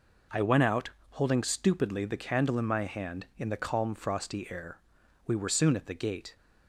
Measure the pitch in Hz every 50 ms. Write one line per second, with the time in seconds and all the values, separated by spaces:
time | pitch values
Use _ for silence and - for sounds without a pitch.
0 | _ _ _ _ _ _ - 107 104 104 127 139 135 113 104 123 - - - _
1 | _ - - - 143 131 135 123 113 - - - - 196 180 - 135 104 98 98
2 | 101 104 110 - - - 123 127 139 131 120 120 117 110 110 107 104 98 - 107
3 | 95 87 87 92 - - _ - 120 107 104 - - - - 113 110 113 107 -
4 | - 107 98 98 - - - 101 95 - 92 87 85 85 - _ _ _ _ _
5 | _ _ _ _ _ - 117 107 98 95 - - 156 160 131 98 - - 92 -
6 | - 110 95 90 - - - _ _ _ _ _ _